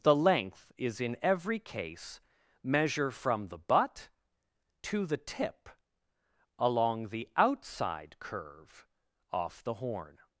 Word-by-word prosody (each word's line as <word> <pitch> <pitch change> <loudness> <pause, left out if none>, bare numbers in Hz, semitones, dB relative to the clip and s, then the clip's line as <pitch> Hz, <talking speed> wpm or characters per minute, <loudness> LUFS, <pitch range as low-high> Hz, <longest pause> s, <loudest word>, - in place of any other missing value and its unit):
The 150 -1 +9
length 150 - +3
is 120 -4 -3
in 120 -1 -1
every 195 +5 +2
case 85 - -9 0.4
measure 145 0 +3
from 115 -5 -1
the 85 0 -12
butt 85 +1 +3 0.7
to 205 -1 -1
the 155 -4 -1
tip - - -6 0.9
along 115 -2 +2
the 110 +2 -7
outside 260 +5 +2
curve 485 -1 -11 0.4
off - - -4
the 115 - -3
horn. 105 - -7
125 Hz, 115 wpm, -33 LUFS, 110-160 Hz, 0.9 s, The